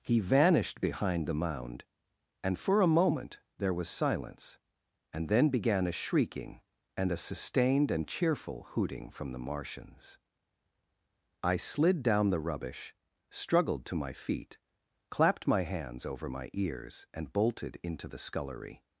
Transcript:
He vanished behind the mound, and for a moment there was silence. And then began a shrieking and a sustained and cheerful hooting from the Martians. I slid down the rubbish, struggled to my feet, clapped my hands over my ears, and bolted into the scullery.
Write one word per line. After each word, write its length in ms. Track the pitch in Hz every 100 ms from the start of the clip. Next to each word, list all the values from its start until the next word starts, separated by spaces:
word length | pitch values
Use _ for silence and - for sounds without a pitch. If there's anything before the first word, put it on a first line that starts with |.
He 160 | - 120
vanished 640 | 92 135 170 147 92 -
behind 460 | 85 - 98 87 80
the 60 |
mound, 500 | 76 85 69 62 60 - _ _ _ _ _
and 140 | 95 92
for 240 | - 208
a 120 | 180
moment 460 | 160 185 156 - - _ -
there 140 | 98
was 160 | 87 85
silence. 680 | - 143 90 57 - - - _ _ _ _ _
And 140 | 80 80
then 220 | 110 147
began 380 | 120 113 101 90
a 40 |
shrieking 720 | - - 165 120 - 57 - _ _ _
and 160 | - 95
a 60 | 85
sustained 760 | - 92 - 135 123 139 143
and 160 | 82 76
cheerful 600 | - 165 147 - 62 -
hooting 400 | - 95 62 57
from 240 | - 71
the 60 | 64
Martians. 760 | 64 73 71 - 55 - - - _ _ _ _ _ _ _ _ _ _ _ _
I 140 | 90 92
slid 440 | - - 165 180
down 280 | 120 104 101
the 100 | 87
rubbish, 560 | 78 73 65 - - _ _ _ _
struggled 540 | - - 170 143 71 -
to 80 |
my 180 | 85 67
feet, 440 | 64 - 73 - - _ _ _ _ _
clapped 380 | - 165 - -
my 160 | 104
hands 420 | 82 90 67 62
over 240 | 71 67 76
my 200 | 65 65
ears, 540 | 98 92 62 57 - -
and 200 | 80 76
bolted 440 | 101 113 - 71 -
into 240 | 85 80 76
the 100 | 65
scullery. 640 | - 80 69 60 50 - _ _